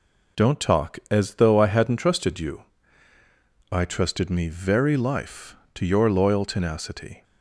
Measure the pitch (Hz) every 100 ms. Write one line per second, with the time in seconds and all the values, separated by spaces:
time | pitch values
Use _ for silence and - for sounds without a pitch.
0 | _ _ _ - 110 147 - 85 73 -
1 | _ 107 98 - 113 107 107 113 113 120
2 | 175 180 92 - 78 67 _ _ _ _
3 | _ _ _ _ _ _ _ 90 90 -
4 | 90 - 90 87 85 82 95 107 143 143
5 | 123 139 - - - - _ - 90 98
6 | 113 92 98 101 98 101 85 78 - -
7 | - - _ _